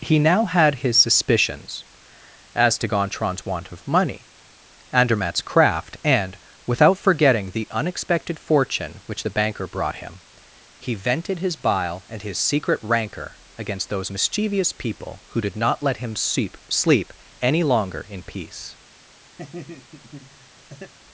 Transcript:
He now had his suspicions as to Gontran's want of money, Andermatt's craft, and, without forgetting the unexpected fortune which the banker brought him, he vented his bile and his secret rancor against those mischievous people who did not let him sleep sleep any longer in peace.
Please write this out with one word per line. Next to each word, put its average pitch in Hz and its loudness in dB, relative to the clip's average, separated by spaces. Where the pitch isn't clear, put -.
He 156 2
now 170 4
had 160 4
his 123 0
suspicions - 2
as 117 4
to 120 0
Gontran's 101 -2
want 90 -6
of 107 -16
money, 151 0
Andermatt's 110 2
craft, 110 2
and, 101 0
without 147 6
forgetting 135 4
the 113 -4
unexpected 160 -2
fortune 92 0
which - -8
the 107 -2
banker 107 -2
brought 82 -4
him, - -14
he 123 -4
vented 139 -2
his 175 -2
bile 92 0
and 113 -10
his 98 -6
secret 151 0
rancor 107 -2
against 101 -6
those 98 -4
mischievous 196 -2
people - -8
who 117 -2
did 101 -4
not 117 -2
let 135 -2
him 113 -8
sleep - -4
sleep - 2
any 147 2
longer 95 0
in 98 -12
peace. - -12